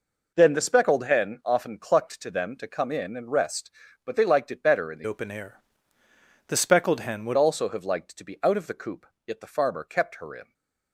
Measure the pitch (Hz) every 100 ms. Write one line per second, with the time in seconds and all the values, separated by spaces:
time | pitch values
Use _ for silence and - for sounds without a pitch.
0 | _ _ _ - 165 147 - 247 233 139
1 | 123 131 101 120 - 123 123 107 - 165
2 | - - 120 90 90 135 - - 127 147
3 | 92 120 117 139 87 - - _ - _
4 | - - 214 147 - 123 156 123 80 78
5 | 110 107 104 104 101 _ _ _ _ _
6 | _ _ _ _ _ 139 - 175 180 135
7 | 110 107 113 127 156 156 110 104 92 90
8 | - - 90 95 165 202 - - 120 95
9 | _ _ - 110 - - 135 80 78 -
10 | - - 80 65 - _ _ _ _